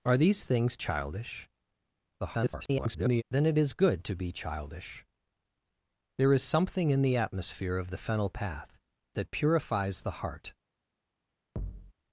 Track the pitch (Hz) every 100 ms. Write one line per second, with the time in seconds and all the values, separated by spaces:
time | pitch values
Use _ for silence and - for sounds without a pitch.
0 | 131 127 170 208 - 123 120 - - 76
1 | 71 90 117 - - _ _ _ _ _
2 | _ _ 92 117 - - - 135 135 -
3 | 120 120 - 135 156 156 147 - 185 90
4 | - 90 90 - 85 78 73 80 - -
5 | _ _ _ _ _ _ _ _ _ _
6 | _ - 135 135 - 156 190 - 160 139
7 | 135 123 110 95 - - 92 92 92 92
8 | - 110 101 - 104 76 - _ _ _
9 | _ - 98 - 151 165 - 107 98 98
10 | 104 - 87 76 - _ _ _ _ _
11 | _ _ _ _ _ - 107 - - _
12 | _